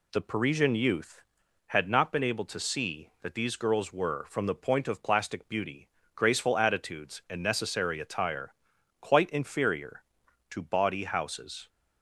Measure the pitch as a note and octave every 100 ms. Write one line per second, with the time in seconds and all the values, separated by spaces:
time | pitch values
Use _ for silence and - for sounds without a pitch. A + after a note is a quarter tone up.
0 | _ G2+ - G#2+ B2+ D3+ C#3+ A2 B2+ F2
1 | - - _ _ _ _ _ G#2+ F2+ A#2+
2 | D#3+ D3 B2+ A2+ G2 - - C#3 G#2+ D2+
3 | F2 _ F2 A2+ A#2 - A#2 G#2+ F#2+ F#2
4 | F2 C#2+ - A2+ G2+ F2+ - C3 C3+ G#2
5 | - G#2+ G#2 - - A2 E2 C#2+ - _
6 | _ - A2 B2+ B2 A2 A2 G2+ - D#2
7 | D2 - _ F2 F#2 G#2+ G#2+ - F2+ D#2+
8 | D2+ - F2+ C#2+ C#2 _ _ _ _ _
9 | - D3 F3+ D3 C3+ D3+ B2+ D#2 C#2 -
10 | _ _ _ _ _ G#2 D#2+ F#2 G2 F#2+
11 | F#2+ F2+ D#2 - - - - _ _ _